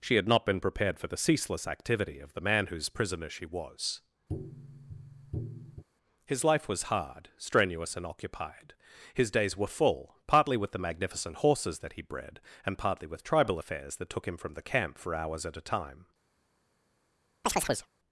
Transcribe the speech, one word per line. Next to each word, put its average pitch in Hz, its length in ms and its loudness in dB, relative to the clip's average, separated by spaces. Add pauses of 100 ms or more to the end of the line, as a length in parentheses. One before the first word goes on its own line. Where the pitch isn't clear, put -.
She - 140 2
had 98 120 4
not 113 180 6
been 95 160 2
prepared 95 380 0
for - 100 -8
the 90 100 -6
ceaseless - 500 2
activity 80 520 -2
of 71 140 -16
the 82 80 -8
man 101 260 2
whose 80 220 -6
prisoner 90 380 -2
she - 180 -10
was. 78 560 -8 (2250)
His 135 200 -2
life 156 240 4
was 95 140 0
hard, 78 540 -2
strenuous 87 600 2
and 87 80 -6
occupied. - 680 -10 (380)
His 117 180 2
days 104 260 2
were 101 100 0
full, 92 500 2 (100)
partly 139 300 6
with 101 160 -2
the 98 60 -4
magnificent 85 580 -4
horses 139 420 4
that - 140 -10
he - 80 -10
bred, - 400 -10 (240)
and 95 120 -2
partly 92 300 -2
with 78 160 -10
tribal 117 360 2
affairs 73 400 -8
that 92 120 -8
took - 180 -6
him 90 100 -4
from - 180 -8
the 80 80 -12
camp 101 360 -2
for 85 160 -4
hours 80 300 -4
at 82 120 -8
a 80 60 -12
time. 82 460 -6 (2000)